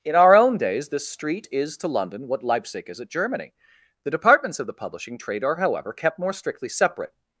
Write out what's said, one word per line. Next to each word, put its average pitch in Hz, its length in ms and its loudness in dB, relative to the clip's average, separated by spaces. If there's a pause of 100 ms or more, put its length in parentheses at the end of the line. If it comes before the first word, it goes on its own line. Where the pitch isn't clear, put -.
In 151 120 -4
our 185 200 10
own 233 220 6
days 117 320 -2
this 143 180 -6
street 165 440 -8
is 143 260 -4
to 185 100 -8
London 107 400 -4
what 120 160 -4
Leipzig 117 460 -4
is 90 100 -12
at 120 100 -12
Germany. 202 440 -6 (500)
The 143 60 -6
departments 208 500 2
of 135 60 -6
the 104 80 -8
publishing 98 460 -12
trade 104 240 -6
are, 147 140 -2
however, 117 360 -2
kept - 240 -2
more 185 160 -4
strictly - 360 -8
separate. - 440 -2 (280)